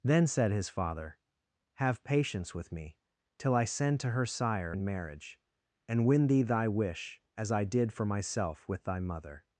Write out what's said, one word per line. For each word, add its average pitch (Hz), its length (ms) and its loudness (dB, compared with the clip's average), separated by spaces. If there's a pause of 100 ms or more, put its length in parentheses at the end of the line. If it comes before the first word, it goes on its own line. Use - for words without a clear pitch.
Then 160 240 6
said 117 240 2
his 101 180 0
father, 80 480 -4 (580)
"Have 127 280 0
patience 139 520 0
with - 160 -8
me, 78 260 -10 (400)
till 135 160 0
I 120 120 4
send 143 340 -2
to 127 120 -2
her 123 140 0
sire 101 500 -2
in 98 140 -4
marriage, 85 540 -8 (480)
and 117 180 2
win 143 220 6
thee 135 140 6
thy 113 260 2
wish 101 540 -4 (160)
as 110 140 -4
I 104 120 2
did 117 280 2
for 107 140 -4
myself 101 600 -4
with 95 160 -6
thy 92 160 -4
mother. 80 460 -8 (140)